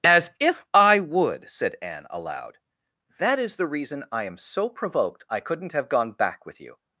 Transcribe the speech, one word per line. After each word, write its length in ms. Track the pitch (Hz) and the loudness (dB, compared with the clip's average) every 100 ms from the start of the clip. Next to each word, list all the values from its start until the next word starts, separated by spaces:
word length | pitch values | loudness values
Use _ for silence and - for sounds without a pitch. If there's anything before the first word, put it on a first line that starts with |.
As 280 | 170 175 170 _ | 6 6 4 _
if 260 | 311 359 _ | 0 0 _
I 260 | 202 202 208 | 6 6 4
would!" 480 | 165 175 143 - - | 2 0 0 -2 -12
said 300 | - 104 - | -4 -4 -4
Anne 280 | 90 76 73 | -12 -12 -12
aloud.)" 480 | 85 82 67 58 _ _ _ _ _ _ _ | -10 -8 -8 -12 _ _ _ _ _ _ _
That 180 | 208 269 | -2 0
is 200 | 226 - | -4 -4
the 100 | 170 | -4
reason 360 | 147 139 143 - | -4 -6 -10 -6
I 120 | 113 | -6
am 120 | 101 | -6
so 320 | 90 - - 220 | -10 -8 -4 -4
provoked 580 | 240 202 147 95 - - | -4 -4 0 -2 -4 -8
I 100 | 107 | -8
couldn't 340 | - 165 180 | -4 -6 -4
have 160 | 151 123 | -4 0
gone 240 | 127 113 | 0 -2
back 300 | 104 98 - | -2 -2 -2
with 160 | 82 - | -18 -18
you. 180 | 62 - _ _ | -20 -20 _ _